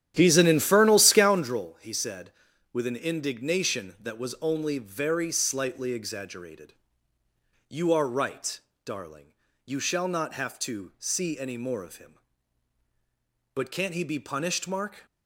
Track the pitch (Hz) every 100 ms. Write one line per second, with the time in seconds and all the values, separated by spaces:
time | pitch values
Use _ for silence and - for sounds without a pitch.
0 | _ - 175 156 170 156 - 202 220 214
1 | - 214 202 196 123 120 85 - 113 104
2 | 117 95 87 _ _ _ _ 123 120 120
3 | 165 165 143 117 135 185 175 127 98 -
4 | 113 110 127 - 160 160 151 139 104 98
5 | 147 165 170 156 - 131 135 131 127 120
6 | 104 104 98 95 85 78 - _ _ _
7 | _ _ _ _ _ _ _ 143 175 160
8 | 139 123 120 - - - _ _ - 101
9 | 85 76 73 _ _ _ - 135 - 175
10 | 185 170 156 - 127 - - 107 87 _
11 | - - 175 135 135 120 127 117 85 -
12 | - _ _ _ _ _ _ _ _ _
13 | _ _ _ _ _ - 131 - 190 170
14 | 151 147 - 139 170 175 175 190 202 -
15 | _ _